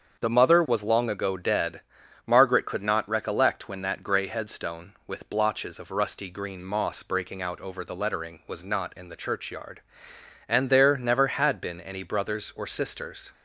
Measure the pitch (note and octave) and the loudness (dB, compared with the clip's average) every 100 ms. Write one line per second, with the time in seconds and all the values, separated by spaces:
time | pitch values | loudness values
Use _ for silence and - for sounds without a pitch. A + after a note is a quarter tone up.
0 | _ _ A#2 A#2 C3 E3+ D#3 A2+ G#2 A2+ | _ _ 2 6 8 6 4 0 2 2
1 | A#2+ G2 G2 F#2+ G#2+ G#2 E2+ F2 _ - | 2 -2 -2 -2 0 0 0 -6 _ -20
2 | - - - A#2+ C3 B2 - G#2+ G#2 G#2+ | -20 -20 4 6 8 4 2 -4 0 0
3 | G#2 A2 G#2+ G#2+ C3 - - F#2+ F#2+ F#2+ | 0 -4 0 2 2 0 -10 -6 -4 -4
4 | F#2 G2 G2 A2+ A2 - F2 E2+ F#2 _ | 0 0 0 -6 -6 -6 -6 -8 -12 _
5 | - F#2 - G#2+ G#2+ - F2+ E2+ F2 F#2+ | -10 -10 -4 0 2 0 -8 -10 -4 0
6 | G2+ - F#2+ F#2 G2+ F#2+ F#2 G#2+ F#2 - | 0 -2 -10 -8 -8 -8 -4 0 0 -4
7 | - F#2 F2+ F#2+ F2+ F2 F#2+ F#2 F2+ F2+ | -2 -2 -2 -6 -6 -6 -8 -8 -8 -4
8 | G#2 F#2 E2 E2 - F2 F#2 G#2 F2+ - | -2 -2 -6 -12 -10 -10 -4 -4 -4 -10
9 | F2+ E2+ - A2 - D#2+ - F#2 _ - | -14 -10 -6 -6 -6 -10 -12 -16 _ -20
10 | - - - - - A#2+ C3 C3 C#3 C#3 | -20 -20 -20 -20 -2 0 4 6 6 4
11 | A#2+ A#2+ C3+ - D3 G2+ F#2 E2+ F2 F#2+ | 2 2 2 2 0 0 -6 -8 -8 -8
12 | F#2 G#2 G2+ G#2+ - - G#2 - C#3 - | -2 -2 0 -4 -6 -8 -6 -4 -4 -4
13 | D#2 F2+ - _ | -10 -10 -14 _